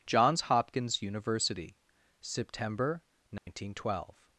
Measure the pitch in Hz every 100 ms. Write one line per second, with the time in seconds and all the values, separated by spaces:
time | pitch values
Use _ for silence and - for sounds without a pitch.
0 | - 117 123 165 - 120 - 131 120 -
1 | 98 107 107 113 - 82 80 _ _ _
2 | _ _ - - 117 - 110 104 131 165
3 | _ _ _ 101 - - 101 98 113 95
4 | - _ _